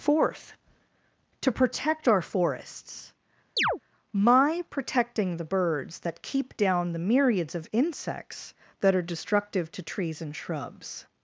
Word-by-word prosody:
Fourth, 295 +1 +1 0.9
To 265 - +3
protect 265 +5 0
our 205 -6 +6
forests, 180 -1 -4 1.0
my 260 - +5
protecting 240 - -1
the 170 - -5
birds 165 -4 -1
that 170 -1 -6
keep 275 -1 -3
down 175 -4 +2
the 165 +1 -4
myriads 225 - +3
of 165 -2 -6
insects 285 +8 -3 0.3
that 195 -1 +5
are 185 - +2
destructive 180 +1 -1
to 185 - -8
trees 165 -2 -5
and 150 -2 -7
shrubs. - - -8
195 Hz, 125 wpm, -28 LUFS, 170-255 Hz, 1.0 s, our